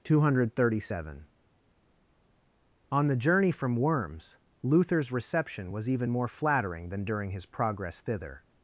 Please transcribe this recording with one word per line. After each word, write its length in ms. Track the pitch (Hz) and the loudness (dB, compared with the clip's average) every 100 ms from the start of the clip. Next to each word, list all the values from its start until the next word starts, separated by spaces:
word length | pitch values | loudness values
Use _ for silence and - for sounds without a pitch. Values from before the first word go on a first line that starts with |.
(Two 180 | - 151 | 4 4
hundred 340 | 151 131 120 | 6 4 2
thirty 360 | - 120 110 - | 4 2 2 -2
seven) 360 | 92 78 71 80 _ _ _ _ _ _ _ _ _ _ _ _ _ _ _ _ | -6 -8 -12 -18 _ _ _ _ _ _ _ _ _ _ _ _ _ _ _ _
On 140 | 139 147 | 2 2
the 100 | 131 | 2
journey 360 | 131 185 190 | 4 4 2
from 240 | - 131 117 | 0 -2 0
Worms, 640 | 143 156 85 80 - - _ _ | 0 0 -2 -10 -16 -20 _ _
Luther's 480 | 127 160 175 170 127 | 2 2 4 0 0
reception 640 | 123 - 165 151 - 90 | -4 -2 -4 -4 -8 -8
was 180 | 101 113 | -6 -2
even 200 | 127 120 | -2 0
more 200 | 120 120 | -2 -2
flattering 640 | - 151 139 98 85 87 | -2 0 2 0 -6 -8
than 140 | 98 | -6
during 280 | 98 107 101 | -4 -4 -4
his 140 | 95 - | -8 -10
progress 540 | - 113 101 90 - | -4 -4 -2 -8 -8
thither. 460 | - 104 78 69 _ _ | -6 -6 -8 -14 _ _